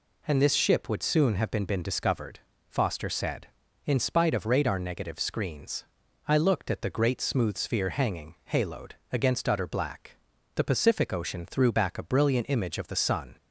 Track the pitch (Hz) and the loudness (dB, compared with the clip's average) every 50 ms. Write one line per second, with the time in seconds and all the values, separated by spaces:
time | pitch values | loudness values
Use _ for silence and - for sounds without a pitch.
0 | _ _ _ _ _ - 147 135 135 143 - - - - 175 123 - - 110 98 | _ _ _ _ _ 0 4 4 4 4 4 2 4 4 2 2 2 -2 -2 -2
1 | - - - 160 147 123 104 90 113 - - 107 101 87 101 92 82 92 - - | -2 0 2 4 4 4 4 2 0 0 0 -2 0 0 0 -2 0 -2 -4 0
2 | - 107 90 - 76 65 - - _ _ _ _ _ _ - - 110 92 - - | 0 0 0 0 -4 -12 -14 -18 _ _ _ _ _ _ 0 0 0 0 0 -4
3 | - 95 - - 98 80 71 - - - _ _ _ _ _ _ _ - 139 127 | -6 -6 -4 -2 -4 -4 -4 -6 -14 -20 _ _ _ _ _ _ _ 0 0 0
4 | - - _ 170 170 165 131 104 - 110 120 143 143 123 98 92 90 90 87 - | 0 2 _ 2 2 2 0 0 0 2 2 2 2 2 0 0 -2 -4 -6 -6
5 | 90 85 78 - - - - 117 104 87 78 73 - - - - - _ _ _ | -8 -8 -6 -6 -8 -6 -4 -4 -4 -4 -6 -10 -12 -10 -10 -12 -12 _ _ _
6 | _ _ _ _ _ - 151 151 160 190 185 - - - 120 - - 101 - - | _ _ _ _ _ 2 2 4 4 2 0 0 -2 -4 -4 -2 -2 -6 0 2
7 | 113 120 131 - - - - 131 120 110 101 - - - 123 104 95 92 - - | 2 2 2 0 -4 -2 0 2 0 0 0 -4 -4 -2 0 0 0 0 0 0
8 | 135 110 92 82 76 76 - _ _ - - 139 107 85 80 62 - - - _ | -2 -2 -2 -6 -10 -14 -18 _ _ -2 -2 -2 -2 -2 -6 -10 -12 -14 -18 _
9 | _ _ - 120 123 127 127 - - - 110 95 92 85 - 95 82 73 76 - | _ _ -4 0 0 0 0 0 0 -2 0 0 -2 -4 -2 -4 -4 -4 -8 -12
10 | _ - - _ _ _ _ _ _ _ _ - - - 131 - - 226 226 - | _ -20 -20 _ _ _ _ _ _ _ _ -4 0 0 0 4 4 2 4 4
11 | 147 - 107 87 85 - - 87 85 - - 131 131 123 104 117 98 92 _ - | -2 -2 -2 -4 -4 -4 -6 -6 -8 -6 0 2 2 4 4 2 0 0 _ -8
12 | 87 - 127 139 147 143 131 123 113 - 143 117 95 87 - - 92 - 95 - | -4 0 2 4 4 4 2 0 0 0 0 0 0 -2 -4 -6 -6 -4 -4 -2
13 | - - 123 82 69 64 - _ _ _ | 0 0 -2 -2 -4 -10 -16 _ _ _